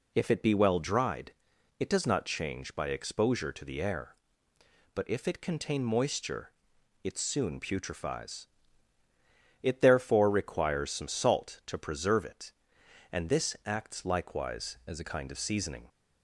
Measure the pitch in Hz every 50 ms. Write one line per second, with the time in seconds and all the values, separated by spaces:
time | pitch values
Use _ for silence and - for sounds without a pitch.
0 | _ _ _ 113 110 - 117 95 - 110 107 98 104 98 90 87 78 85 98 120
1 | 131 113 78 62 - - _ _ _ _ _ _ _ _ _ _ 131 - 202 190
2 | - 135 101 85 - - - - 85 73 64 64 67 - - - 76 71 69 -
3 | - - - - 107 123 123 - 82 71 69 - 73 69 67 71 85 104 92 71
4 | 60 - _ _ _ _ _ _ _ _ _ _ _ _ _ _ _ _ _ 98
5 | - - 113 - - 180 175 - - - 170 147 - - 147 139 127 117 110 117
6 | 131 147 - - - - 64 53 - - _ _ _ _ _ _ _ _ _ _
7 | _ 95 - - - - - 147 127 90 69 67 - - 98 95 - - 73 -
8 | - 73 64 60 57 - - - - _ _ _ _ _ _ _ _ _ _ _
9 | _ _ _ _ _ _ _ _ _ _ _ _ - 131 127 _ - 131 127 127
10 | - - 117 104 104 104 101 101 - - - 92 78 76 73 71 73 - - -
11 | 76 - - - - 123 101 - - - - - _ - - - - - 76 73
12 | 80 98 110 110 82 64 - _ - - _ _ _ _ _ _ _ - - -
13 | - _ - 90 82 82 135 160 - - - - _ 107 104 110 - - - -
14 | - 90 90 87 - - - - 67 64 58 60 - - - - _ - 85 76
15 | 82 - - 80 69 69 80 - - - 104 104 90 85 67 58 60 - _ _
16 | _ _ _ _